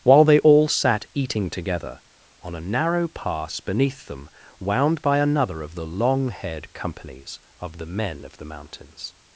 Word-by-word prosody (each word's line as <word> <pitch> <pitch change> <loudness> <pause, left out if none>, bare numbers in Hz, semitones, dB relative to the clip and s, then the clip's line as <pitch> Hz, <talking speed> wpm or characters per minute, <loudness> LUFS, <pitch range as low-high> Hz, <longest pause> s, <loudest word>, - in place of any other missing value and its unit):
While 135 +4 +9
they 150 -1 +7
all 150 0 +7
sat 110 -7 +1
eating 110 -9 -2
together, 90 -2 -6 0.4
on 85 -1 -10
a 80 - -9
narrow 165 - 0
pass 80 - -6
beneath 135 +7 -2
them 70 0 -13 0.3
wound 140 - 0
by 140 0 +2
another 145 - 0
of 75 +2 -12
the 85 -2 -7
long 125 +10 0
haired 85 -9 -9
companies 65 +1 -10 0.2
of 85 -2 -11
the 80 - -9
Men 85 -5 -6
of - - -18
the - - -14
Mountains. 75 -1 -13
100 Hz, 165 wpm, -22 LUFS, -, 0.4 s, While